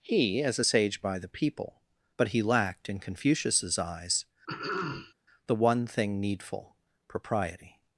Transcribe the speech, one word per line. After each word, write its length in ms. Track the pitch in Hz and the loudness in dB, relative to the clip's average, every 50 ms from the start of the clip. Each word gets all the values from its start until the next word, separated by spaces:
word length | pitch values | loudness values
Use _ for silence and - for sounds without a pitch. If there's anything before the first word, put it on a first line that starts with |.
He 400 | _ - 226 202 131 98 92 123 | _ 2 4 4 4 4 2 2
as 160 | 147 131 113 | 0 0 0
a 80 | - 120 | 2 2
sage 380 | - - 117 104 101 101 - | 4 4 4 4 4 0 -2
by 180 | - 98 95 92 | -4 -4 -4 -4
the 80 | 90 | -6
people, 540 | 95 - - 151 147 - - - - _ _ _ _ _ _ _ _ _ - | -10 -4 -2 -2 -2 -2 -4 -8 -8 _ _ _ _ _ _ _ _ _ 0
but 100 | 123 101 | 0 2
he 140 | 117 117 | 2 0
lacked, 440 | 104 107 120 120 104 92 87 _ _ | 2 4 2 2 2 0 -4 _ _
in 120 | - 101 98 | -10 -10 -8
Confucius's 800 | - - 92 - - 135 151 - - 120 - - - 87 - - | -8 -10 -10 0 2 2 2 2 0 0 0 0 0 0 -4 -2
eyes, 480 | 87 85 85 82 85 92 - - - _ _ _ _ - - - - - - - - 151 135 - - - _ _ _ _ _ _ _ | -4 -4 -6 -10 -4 -2 -2 -2 -2 _ _ _ _ -12 -10 -8 -6 -6 -4 -4 -4 -4 -6 -8 -12 -16 _ _ _ _ _ _ _
the 80 | - 120 | -2 2
one 340 | 107 113 117 117 120 120 117 | 4 4 4 4 4 0 -2
thing 320 | - - 107 104 101 98 | -2 -2 0 0 0 -2
needful 560 | 101 101 101 98 - - 110 101 - - _ _ _ _ _ _ _ _ | 0 -2 -2 -4 -6 -10 -10 -10 -10 -14 _ _ _ _ _ _ _ _
propriety. 720 | - 113 - - 117 104 95 82 90 - - 92 _ _ _ _ _ | -10 -10 -4 -2 -2 0 0 -2 -6 -10 -18 -20 _ _ _ _ _